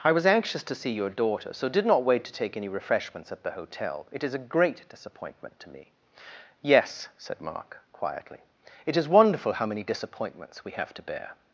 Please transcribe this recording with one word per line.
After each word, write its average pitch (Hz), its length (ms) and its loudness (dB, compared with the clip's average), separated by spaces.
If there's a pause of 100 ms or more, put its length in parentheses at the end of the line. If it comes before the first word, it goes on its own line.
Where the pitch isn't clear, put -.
I 160 80 6
was 165 140 2
anxious 196 380 2
to - 100 -6
see 127 160 -6
your 104 220 -2
daughter, 107 420 -2
so - 160 -4
did 196 160 2
not 175 180 4
wait 123 200 4
to - 80 -14
take 110 260 -4
any 104 100 -4
refreshments 98 640 -4
at 95 120 -12
the 85 80 -4
hotel. 78 600 -8
It 139 120 -6
is 131 100 -4
a 139 60 -6
great 143 500 0
disappointment - 720 -16
to - 100 -18
me." 69 220 -20 (680)
"Yes," - 500 4 (100)
said - 200 -10
Mark, - 520 -12
quietly, - 480 -8 (480)
"it 156 100 0
is 156 100 0
wonderful 180 460 6
how 113 140 -2
many 107 160 -6
disappointments - 840 -8
we 98 60 -10
have - 240 -8
to - 80 -14
bear." 71 340 -10 (180)